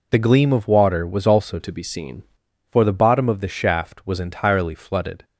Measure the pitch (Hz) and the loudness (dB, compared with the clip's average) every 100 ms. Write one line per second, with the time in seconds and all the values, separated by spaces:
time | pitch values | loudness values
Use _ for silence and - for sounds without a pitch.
0 | _ 120 113 131 143 127 104 107 101 87 | _ 0 4 4 4 0 2 4 4 0
1 | 85 98 101 107 - 85 - 85 87 90 | -4 -2 2 2 0 -10 -10 -12 -12 -12
2 | 71 62 - _ _ _ _ 120 104 95 | -12 -14 -18 _ _ _ _ 2 2 2
3 | 113 127 127 101 98 - 101 82 - - | 2 2 0 -4 -6 -4 -2 -2 -6 -14
4 | - 90 90 - 104 98 85 80 - 95 | -8 -8 -8 -4 0 0 -2 -8 -8 -6
5 | 87 85 _ | -6 -14 _